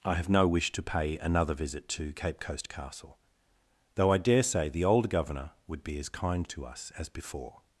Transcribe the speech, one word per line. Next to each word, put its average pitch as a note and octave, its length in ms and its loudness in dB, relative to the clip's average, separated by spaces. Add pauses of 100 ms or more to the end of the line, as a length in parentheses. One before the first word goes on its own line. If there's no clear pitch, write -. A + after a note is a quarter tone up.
I F2+ 120 0
have F2 140 -2
no F#2+ 180 6
wish E2+ 240 2
to - 100 -6
pay D#2 380 -2
another E2+ 340 2
visit C#2+ 360 -6
to D2+ 240 -6
Cape D#2+ 260 -6
Coast - 300 -8
Castle, - 500 -14 (760)
though F#2+ 180 6
I F#2+ 60 6
dare A#2+ 240 6
say F2 260 0
the D#2+ 180 0
old A2 260 4
governor D2+ 400 -2 (160)
would D#2 160 -10
be D2 160 -6
as C#2+ 100 -8
kind F2+ 400 -2
to C#2 160 -10
us - 320 -14
as E2 100 -8
before." - 540 -12 (180)